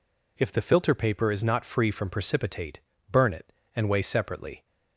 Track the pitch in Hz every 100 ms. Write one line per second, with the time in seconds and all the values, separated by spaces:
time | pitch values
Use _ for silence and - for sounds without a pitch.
0 | _ _ _ _ 123 - - 180 - 139
1 | 110 104 110 101 113 120 - - 113 -
2 | 98 107 - - 95 - 80 - _ _
3 | _ 127 127 80 - _ _ - 107 101
4 | 95 117 - 90 76 - _ _ _